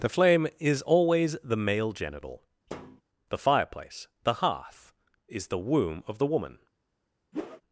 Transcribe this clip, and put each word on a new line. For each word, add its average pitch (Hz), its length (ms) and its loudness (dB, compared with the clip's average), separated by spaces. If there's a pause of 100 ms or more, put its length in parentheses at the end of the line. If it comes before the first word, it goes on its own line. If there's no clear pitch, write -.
The 117 80 -2
flame 175 400 6 (120)
is 147 220 0
always 165 600 4
the 117 140 0
male 107 340 0
genital, 71 540 -10 (840)
the - 80 -4
fireplace, - 720 -2 (160)
the 117 160 -2
hearth, - 540 -4 (340)
is 101 200 -10
the 95 100 -4
womb 90 480 -2
of 107 100 -10
the 135 100 0
woman. 95 340 -4 (1120)